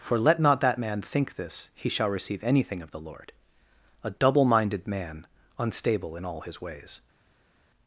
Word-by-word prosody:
For 120 - 0
let 160 +8 +5
not 145 -4 +5
that 125 -2 +3
man 105 -3 -3
think 140 +5 -2
this 85 -4 -7
he - - -5
shall 110 - +1
receive 100 +1 -3
anything 120 -7 +1
of 80 - -16
the 80 - -10
Lord; 80 0 -15 0.7
a - - -4
double 135 +6 +5
minded 105 -5 +2
man, 85 -6 -7 0.3
unstable 110 -7 -1
in 85 +2 -9
all 85 -3 -7
his 85 0 -11
ways." 80 -5 -11
105 Hz, 175 wpm, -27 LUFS, 85-125 Hz, 0.7 s, let